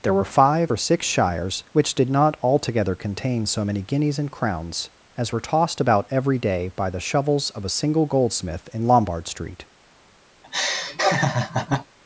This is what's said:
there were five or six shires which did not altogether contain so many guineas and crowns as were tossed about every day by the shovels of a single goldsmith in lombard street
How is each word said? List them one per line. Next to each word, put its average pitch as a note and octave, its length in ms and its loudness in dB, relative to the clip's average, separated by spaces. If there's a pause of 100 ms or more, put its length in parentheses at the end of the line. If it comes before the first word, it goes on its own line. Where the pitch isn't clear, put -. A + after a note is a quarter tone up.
there F#3+ 100 2
were G3 120 2
five D3+ 480 4
or G#2+ 60 0
six - 280 0
shires F2+ 580 0 (100)
which - 200 2
did B2+ 160 2
not D3 320 4
altogether A#2 540 2
contain A2 500 -4
so G#2 200 -2
many G2+ 160 -2
guineas C#3+ 380 0
and C#3+ 120 -4
crowns E2+ 580 -4 (280)
as A#2 160 -2
were A#2 100 -2
tossed D#3+ 400 0
about A2 300 4
every C3+ 260 0
day F#2 380 0
by F#2+ 160 -2
the F2+ 100 -6
shovels C#3+ 500 0
of G2+ 140 -10
a F#2+ 40 -4
single D3+ 360 0
goldsmith A#2 680 -2
in A2+ 140 -2
lombard G2+ 400 4
street - 400 -12 (2500)